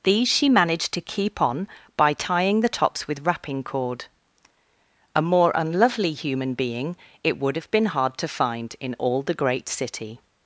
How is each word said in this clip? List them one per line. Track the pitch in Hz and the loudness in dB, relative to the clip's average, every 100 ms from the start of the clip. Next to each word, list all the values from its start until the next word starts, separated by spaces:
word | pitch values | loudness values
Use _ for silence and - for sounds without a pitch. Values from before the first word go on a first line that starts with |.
These | 190 208 247 | 4 2 2
she | - 285 | 2 6
managed | 226 170 165 - | 6 4 0 -2
to | 175 - | -6 -6
keep | - 202 - | -2 -2 2
on | 143 131 202 - - | 0 0 -8 -12 -8
by | - 147 | 2 2
tying | 147 - 175 185 214 | 2 -2 0 2 2
the | 233 | 2
tops | - - - - | 2 0 0 -6
with | 143 | -2
wrapping | 151 170 - 135 | -2 -2 -6 -8
cord. | 131 135 127 123 - _ _ _ _ _ _ _ _ _ _ | -4 -4 -4 -6 -12 _ _ _ _ _ _ _ _ _ _
A | - | -2
more | 165 180 175 | 2 4 4
unlovely | - 160 175 240 233 180 | 2 -2 2 2 2 -4
human | 147 147 131 131 | -4 -4 -4 -4
being | 123 127 117 143 175 - _ | -4 -4 -4 -6 -8 -18 _
it | 165 - | -4 0
would | 139 | -2
have | 143 - | -2 0
been | 214 214 | 0 2
hard | 143 131 - | 0 -2 -2
to | 160 | -8
find | - 127 117 117 - | 0 -2 0 -8 -8
in | 131 123 | -8 -2
all | 127 127 | 0 0
the | 143 | -2
great | - 135 127 - | 0 0 0 -6
city. | - 123 - 110 120 _ _ | -6 -6 -6 -12 -14 _ _